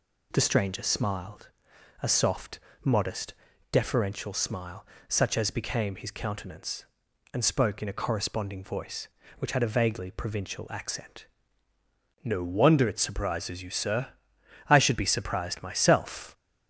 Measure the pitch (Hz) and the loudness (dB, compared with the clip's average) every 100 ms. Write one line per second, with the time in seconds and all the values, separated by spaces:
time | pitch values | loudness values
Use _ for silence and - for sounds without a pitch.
0 | _ _ _ - - 120 98 95 - - | _ _ _ 0 2 2 0 -4 -4 -2
1 | 107 95 90 - - _ _ - - - | 0 -2 -6 -14 -20 _ _ -20 -20 -8
2 | 113 - 104 92 - - - - 135 117 | -2 2 2 0 -8 -16 -18 -4 2 2
3 | 95 - - - _ _ _ - 110 127 | 2 -6 -10 -14 _ _ _ 0 2 0
4 | 101 98 104 92 - 98 90 92 - - | 0 -4 -6 -4 -4 -6 -8 -12 -16 -20
5 | - - 131 - 107 - - 120 104 95 | -6 0 2 2 0 -2 -2 -2 -2 -4
6 | 104 - 110 104 92 80 - - - _ | -10 -6 -4 -4 -8 -10 -10 -10 -14 _
7 | _ _ _ 127 - - 117 98 104 - | _ _ _ -2 0 2 2 0 -6 -4
8 | - 107 - 110 101 98 92 98 - - | -2 -2 -2 -4 -4 -6 -6 -6 -6 -12
9 | - _ - - - 131 117 117 117 107 | -12 _ -20 -8 -4 0 2 4 2 0
10 | 92 - 107 104 95 - 95 104 - - | -8 -6 -4 -4 -6 -8 -8 -8 -6 -8
11 | - - - _ _ _ _ _ _ _ | -10 -20 -20 _ _ _ _ _ _ _
12 | _ _ 120 98 90 95 139 156 117 - | _ _ -4 -2 -2 6 8 8 4 2
13 | - 101 98 85 - 90 92 - 107 110 | -2 0 0 -2 -4 -8 -8 -4 0 0
14 | 131 _ _ _ _ - - 147 - 117 | -2 _ _ _ _ -20 6 6 8 2
15 | 101 - - 95 87 - 92 - - 151 | 0 -2 -2 -4 -4 -8 -8 2 6 6
16 | - - - - _ _ | 4 -12 -14 -20 _ _